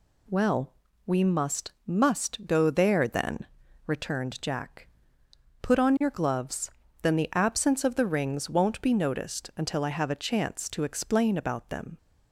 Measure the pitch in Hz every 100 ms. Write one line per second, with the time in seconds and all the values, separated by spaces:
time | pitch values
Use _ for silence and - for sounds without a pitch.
0 | _ _ - 190 214 127 143 _ _ _
1 | - 185 190 170 147 - - _ - 180
2 | 285 202 - - 190 160 156 147 196 190
3 | 120 - - - - - - - - 147
4 | - 139 127 127 - 127 - - - _
5 | _ _ _ _ _ _ - 254 262 269
6 | 294 - 151 127 127 - - - _ _
7 | 165 160 156 180 214 - 285 269 269 247
8 | 226 151 139 143 - 165 196 - 262 226
9 | 151 127 - - - - 160 156 147 147
10 | 143 143 - 220 151 - - - 147 -
11 | - 214 226 180 131 120 _ - - 160
12 | _ _ _